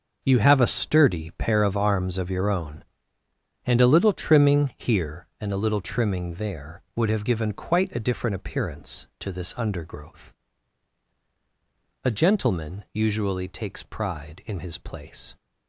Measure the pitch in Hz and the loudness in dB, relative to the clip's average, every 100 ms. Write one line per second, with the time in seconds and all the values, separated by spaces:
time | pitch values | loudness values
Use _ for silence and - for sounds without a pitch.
0 | _ _ 135 127 123 139 120 - - 156 | _ _ 2 4 6 6 4 2 2 4
1 | 135 87 80 - - 107 104 98 104 98 | 4 2 -6 -6 0 2 2 2 0 2
2 | 92 90 92 92 101 95 76 73 - _ | 0 -2 -2 -2 0 -2 -4 -12 -18 _
3 | _ _ _ _ _ _ - 120 123 156 | _ _ _ _ _ _ -2 4 6 6
4 | 214 - - 151 143 143 139 - - 104 | 4 0 4 6 6 4 0 -2 0 0
5 | 78 80 - _ 101 98 107 104 - - | 0 -8 -18 _ -4 -2 0 -2 -2 -2
6 | 110 92 87 87 104 80 73 - _ - | 0 0 -4 -4 -6 -6 -10 -16 _ -2
7 | 110 110 107 110 107 - - 175 190 123 | 0 0 0 0 -2 -4 0 0 0 -2
8 | 113 120 117 98 - 139 95 78 - - | -2 -2 -2 -4 -4 -4 -4 -6 -10 -10
9 | - _ 101 90 90 - 110 92 80 76 | -12 _ -6 -4 -4 -2 -2 -2 -6 -12
10 | 76 - - _ _ _ _ _ _ _ | -14 -20 -20 _ _ _ _ _ _ _
11 | _ _ _ _ _ _ _ _ _ _ | _ _ _ _ _ _ _ _ _ _
12 | 131 104 175 214 123 87 78 95 - 107 | -4 2 2 4 2 0 -4 -10 -8 -2
13 | 110 104 101 92 92 - 104 - - - | 0 0 -2 -2 -6 -6 -8 -8 -12 -6
14 | 101 80 76 80 - 98 90 - - 80 | -4 -4 -10 -14 -8 -6 -6 -8 -10 -12
15 | - - - - _ _ | -12 -12 -12 -14 _ _